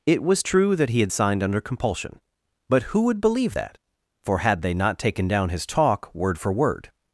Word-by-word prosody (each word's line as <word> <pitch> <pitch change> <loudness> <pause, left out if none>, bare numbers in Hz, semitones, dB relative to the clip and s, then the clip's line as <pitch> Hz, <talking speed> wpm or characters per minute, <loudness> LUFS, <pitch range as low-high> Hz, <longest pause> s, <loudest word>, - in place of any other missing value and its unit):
It 160 - +3
was 190 +3 +3
true 195 +1 +3
that 150 -7 +1
he 115 0 +2
had 95 -4 0
signed 100 +2 +1
under 100 +2 0
compulsion, 125 +1 -5 0.5
but 130 -1 +4
who 210 - 0
would 240 -3 +1
believe 225 +1 +1
that, - - -6 0.5
for - - 0
had 85 - +1
they 90 0 -2
not 95 +2 -1
taken 100 -4 -1
down 100 -2 0
his 90 -2 -5
talk - - +1
word 90 -1 -3
for 100 - -2
word? - - -1
110 Hz, 210 wpm, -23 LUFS, -, 0.5 s, but